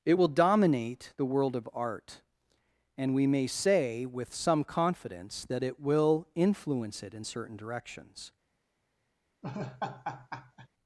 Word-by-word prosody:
It 165 - +7
will 175 0 +6
dominate 150 - +4
the 140 - 0
world 135 -1 +1
of 115 - -7
art 115 -5 -7 0.7
and 130 0 0
we 135 0 +4
may 135 -2 +2
say, 130 - +2
with 125 -2 -8
some 160 -4 +2
confidence, 165 - -3
that 125 0 -3
it 130 +2 -4
will 155 +3 +3
influence 145 - 0
it 100 - -12
in 110 0 -12
certain 115 0 -8
directions. 115 +3 -11
130 Hz, 120 wpm, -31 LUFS, 120-155 Hz, 0.7 s, It